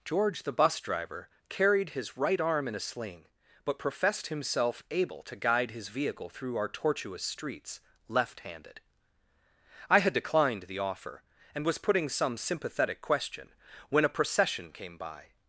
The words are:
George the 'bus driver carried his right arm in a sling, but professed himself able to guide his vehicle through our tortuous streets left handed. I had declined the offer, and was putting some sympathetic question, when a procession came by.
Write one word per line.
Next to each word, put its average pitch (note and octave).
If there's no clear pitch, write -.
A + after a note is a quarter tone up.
George G3
the C#3+
'bus D3+
driver E2+
carried G3
his -
right E3+
arm D#3
in A2
a G2+
sling, F#2
but C#3+
professed -
himself C3
able D#3
to -
guide A#2+
his G#2+
vehicle A2
through B2
our G#2
tortuous A2+
streets -
left A#2+
handed. E2+
I G3
had F3+
declined A#2+
the F#2+
offer, F#2+
and D3+
was D#3+
putting F3+
some B2+
sympathetic C3
question, -
when D3+
a -
procession C#3+
came F2
by. D#2